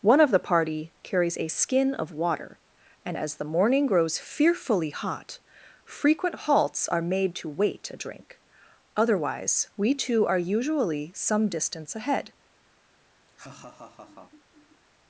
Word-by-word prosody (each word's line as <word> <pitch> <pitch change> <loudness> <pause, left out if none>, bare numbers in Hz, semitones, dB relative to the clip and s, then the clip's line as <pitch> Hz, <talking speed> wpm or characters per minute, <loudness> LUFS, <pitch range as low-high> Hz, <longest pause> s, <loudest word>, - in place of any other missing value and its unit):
One 240 +9 +7
of 300 -4 +7
the 185 - +6
party 160 -2 -1
carries 175 -2 0
a - - -3
skin 265 +11 +2
of 180 - -6
water, 165 +1 -3 0.4
and - - -6
as 155 -1 -5
the 150 - -7
morning 240 - +3
grows 165 -6 +2
fearfully 245 - +1
hot, - - -7 0.5
frequent 315 +4 +1
halts 290 -2 +2
are 170 - 0
made 185 +1 -1
to 160 - -7
wait 200 +8 -2
a - - -13
drink, - - -12 0.6
otherwise 210 -9 +1
we 215 +7 +2
two 235 -6 +1
are 185 +1 +2
usually 190 - -1
some 215 0 +1
distance 160 -3 -4
ahead. 250 +6 -3
190 Hz, 125 wpm, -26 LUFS, 165-260 Hz, 0.6 s, One